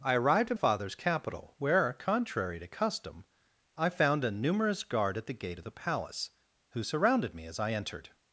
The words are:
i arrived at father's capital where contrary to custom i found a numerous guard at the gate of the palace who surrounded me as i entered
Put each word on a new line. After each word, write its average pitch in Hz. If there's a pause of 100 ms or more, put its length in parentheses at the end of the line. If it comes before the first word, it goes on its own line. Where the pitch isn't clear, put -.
i 131
arrived 151
at 226
father's 104
capital -
where 139
contrary 117
to 85
custom - (520)
i 160
found 147
a 110
numerous 185
guard 101
at 110
the 139
gate 90
of 87
the 113
palace - (400)
who 117
surrounded 160
me 82
as 82
i 110
entered 98 (240)